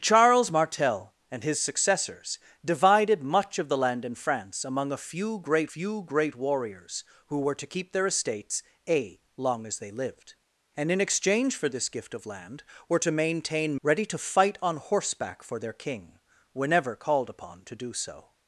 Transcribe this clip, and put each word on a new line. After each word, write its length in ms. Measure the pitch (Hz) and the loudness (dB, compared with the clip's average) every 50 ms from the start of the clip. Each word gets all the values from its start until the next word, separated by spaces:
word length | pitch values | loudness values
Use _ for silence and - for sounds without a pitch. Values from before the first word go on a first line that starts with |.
Charles 480 | - - 214 226 233 240 247 247 240 - | 4 6 8 8 10 8 8 6 4 4
Martel 640 | 165 156 160 156 - - 147 131 110 95 92 - _ _ _ _ | 2 2 2 2 0 2 2 2 2 0 -6 -14 _ _ _ _
and 140 | 131 120 - | -10 -4 -2
his 180 | 151 147 - | -2 -2 0
successors 760 | - - - - - 196 196 180 - - 87 - - - - - _ - - _ - | -2 -2 0 0 2 2 2 0 0 -6 -8 -14 -10 -10 -10 -12 _ -20 -20 _ -2
divided 560 | 160 170 131 185 190 202 214 214 202 214 170 | -2 2 6 8 8 8 8 6 4 2 0
much 380 | 135 135 160 202 190 - - - | 2 2 2 2 2 2 -4 -6
of 100 | 165 139 | -2 0
the 80 | 143 | 2
land 260 | 135 127 127 123 123 113 | 2 2 2 0 -2 -4
in 120 | 120 120 | -8 -8
France 500 | - - 156 143 117 95 95 - - - | -4 -2 -2 -2 -2 -4 -10 -10 -8 -6
among 260 | 135 131 139 139 139 | -2 -2 -2 -2 -2
a 140 | 139 - - | -4 -6 -8
few 320 | - - 165 202 220 220 | -10 -6 -4 -4 -4 -4
great 340 | 202 170 139 156 160 156 | -6 -2 0 2 2 2
few 340 | 147 - 156 175 208 214 214 | -2 -6 -8 -6 -6 -6 -6
great 360 | 185 - 135 151 156 151 - | -8 -2 0 0 0 0 -2
warriors 720 | 120 131 139 143 135 120 110 95 92 87 - - - - _ - _ _ | -4 -2 0 0 0 -2 -4 -8 -12 -16 -12 -12 -12 -14 _ -20 _ _
who 120 | _ 147 147 | _ -4 -2
were 140 | 139 143 | 0 -2
to 140 | 139 - 151 | -2 -4 -8
keep 260 | - - 180 180 _ | -8 -6 -8 -8 _
their 140 | - 190 190 | -2 -2 -2
estates 560 | 190 - - - 135 113 104 - _ - - _ _ _ _ _ - | 0 -2 -2 -2 -4 -6 -6 -6 _ -8 -8 _ _ _ _ _ 0
a« 320 | 165 143 117 92 85 _ _ _ _ | 0 0 0 -4 -12 _ _ _ _
long 300 | - 131 131 123 113 110 | -2 -2 -2 -2 -2 -4
as 100 | 110 - | -10 -10
they 140 | - 110 101 | -10 -10 -12
lived, 420 | 98 120 135 117 - _ _ - - _ _ _ _ _ _ _ _ | -6 -6 -6 -6 -6 _ _ -20 -20 _ _ _ _ _ _ _ _
and 160 | 147 147 160 | -4 -2 0
in 100 | 180 190 | 0 0
exchange 540 | 202 190 - - - 190 202 226 262 269 - | 0 0 -2 0 2 2 2 4 2 0 -2
for 140 | - - 143 | -2 -2 -4
this 200 | 123 123 - - | -2 -4 -6 -6
gift 260 | - 117 - - - | -6 -8 -10 -8 -12
of 100 | 110 - | -12 -10
land 380 | 107 101 95 87 92 123 - - - - - - _ | -10 -12 -12 -14 -14 -16 -16 -18 -20 -20 -20 -4 _
were 100 | 170 165 | 0 2
to 120 | - 170 | 2 2
maintain 680 | 156 156 160 160 165 160 151 - 160 156 156 156 147 135 - | 0 2 0 0 0 -4 -4 -4 -2 -2 -2 -2 -2 0 2
ready 220 | 147 151 190 214 | 2 2 2 2
to 120 | - - | -4 -4
fight 400 | 151 - - - 190 196 202 202 - 180 | -8 -6 0 4 4 4 4 2 -2 -4
on 140 | 180 165 | -4 -4
horseback 680 | 143 - - 208 196 - - - _ 110 95 92 - - | -4 -2 0 0 0 0 -2 -6 _ -8 -8 -8 -14 -10
for 160 | - 123 113 | -10 -8 -8
their 140 | 113 113 - | -6 -8 -10
king 400 | - - 147 131 104 87 80 _ _ _ _ _ _ _ _ _ | -8 -8 -8 -8 -8 -12 -18 _ _ _ _ _ _ _ _ _
whenever 420 | 131 135 143 170 175 135 127 107 | -4 0 4 4 4 4 2 -8
called 340 | _ - 156 151 139 123 - | _ 0 0 2 2 0 -2
upon 320 | - - - 87 87 90 | -8 -14 -16 -16 -16 -18
to 140 | 92 - 123 | -16 -16 -12
do 180 | 110 123 120 117 | -10 -10 -8 -8
so. 360 | - - - 76 71 - _ _ _ _ | -8 -10 -10 -12 -16 -20 _ _ _ _